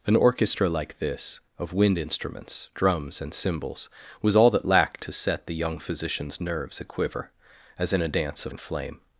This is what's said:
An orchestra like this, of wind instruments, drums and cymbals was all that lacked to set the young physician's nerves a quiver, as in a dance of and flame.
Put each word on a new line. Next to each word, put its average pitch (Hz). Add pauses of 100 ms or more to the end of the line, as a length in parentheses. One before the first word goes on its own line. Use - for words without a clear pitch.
An 104
orchestra 113
like 80
this, - (180)
of 80
wind 95
instruments, -
drums 82
and 73
cymbals 76 (320)
was 104
all 113
that 104
lacked 90
to -
set -
the 85
young 80
physician's 76
nerves 82
a -
quiver, - (480)
as 92
in 92
a 82
dance 76
of 67
and 69
flame. 71 (180)